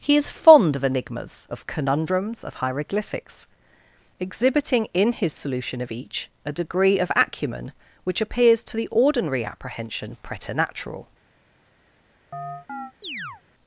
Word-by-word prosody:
He 290 - +4
is 295 -1 +4
fond 235 - +8
of 140 - -6
enigmas, 130 -1 -4
of - - -10
conundrums, 170 +10 -2
of - - -10
hieroglyphics; 150 +11 -5 0.7
exhibiting 245 +4 +1
in 200 +6 +4
his 180 -9 -2
solution 125 -2 0
of 125 - -6
each 120 +4 -6
a 145 - -5
degree 185 +4 +1
of 180 - -1
acumen - - -1 0.3
which 185 +3 -1
appears 230 +1 +4
to - - -5
the 225 - -2
ordinary 225 - +2
apprehension 115 +1 -8
preternatural. - - -5
180 Hz, 115 wpm, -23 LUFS, -, 0.7 s, fond